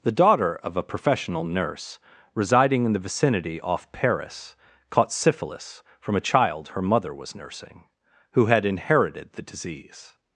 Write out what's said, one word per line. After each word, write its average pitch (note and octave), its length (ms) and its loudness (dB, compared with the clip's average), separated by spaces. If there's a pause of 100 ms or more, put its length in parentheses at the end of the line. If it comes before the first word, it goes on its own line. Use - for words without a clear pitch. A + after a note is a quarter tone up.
The A#2+ 80 2
daughter A#2 440 4
of F2+ 200 -8
a G#2 80 0
professional G#2 600 -2
nurse, E2+ 560 -4 (340)
residing B2 520 4
in A2 80 2
the G2+ 60 0
vicinity F2+ 600 -2
off - 300 -4
Paris, - 640 -4 (340)
caught - 220 2
syphilis - 720 -4 (160)
from G#2 160 -4
a F#2 60 2
child D#2+ 480 2
her - 120 -6
mother F#2 320 0
was C2+ 220 -14
nursing, - 480 -18 (480)
who A#2+ 160 4
had A2 180 2
inherited F#2+ 680 0
the G2+ 100 -12
disease. - 720 -14 (220)